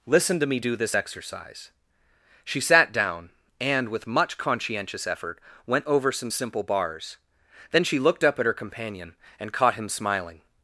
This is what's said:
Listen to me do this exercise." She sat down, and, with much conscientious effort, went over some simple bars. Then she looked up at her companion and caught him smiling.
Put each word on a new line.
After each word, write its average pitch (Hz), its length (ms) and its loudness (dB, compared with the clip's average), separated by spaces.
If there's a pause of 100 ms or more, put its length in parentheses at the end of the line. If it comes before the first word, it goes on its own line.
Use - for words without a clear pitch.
Listen 170 340 4
to 147 60 2
me 139 140 0
do 120 180 0
this 107 200 -2
exercise." - 760 -6 (720)
She - 160 -2
sat 165 320 6
down, 87 380 -2 (300)
and, 131 280 0
with 107 180 -6
much 147 320 0
conscientious 107 680 -4
effort, 85 340 -6 (260)
went 135 200 0
over 139 260 2
some 117 180 -6
simple 110 340 -4
bars. 87 540 -4 (540)
Then 170 140 4
she 147 140 0
looked 156 240 4
up 147 160 4
at 117 80 0
her 113 60 2
companion 101 640 -10 (220)
and 107 140 -8
caught 123 220 4
him 110 140 -6
smiling. 95 540 -4 (200)